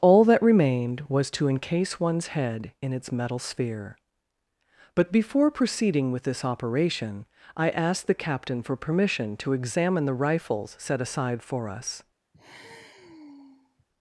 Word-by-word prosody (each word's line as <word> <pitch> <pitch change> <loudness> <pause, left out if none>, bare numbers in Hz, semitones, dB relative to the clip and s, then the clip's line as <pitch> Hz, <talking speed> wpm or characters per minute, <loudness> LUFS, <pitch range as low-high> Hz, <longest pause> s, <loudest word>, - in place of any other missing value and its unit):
All 185 +4 +10
that 230 0 +7
remained 135 - +4
was 140 0 +1
to 150 - 0
encase 170 +7 -1
one's 170 -1 0
head 120 -8 -4
in 135 -1 -4
its 130 +1 -7
metal 125 -1 -3
sphere. 115 -4 -6 1.0
But 175 0 +3
before 225 +7 +4
proceeding 200 - +1
with 125 - -5
this 135 -1 -4
operation, 120 -3 -2 0.3
I 160 0 +2
asked 175 +2 -1
the 195 - +3
captain 130 -7 -4
for 135 +1 -4
permission 155 - 0
to 135 - -2
examine 155 +6 0
the 135 -2 0
rifles 145 - -2
set 140 -3 -3
aside 125 -2 -3
for 120 -5 -6
us. 115 +7 -8
135 Hz, 135 wpm, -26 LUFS, 125-175 Hz, 1.0 s, All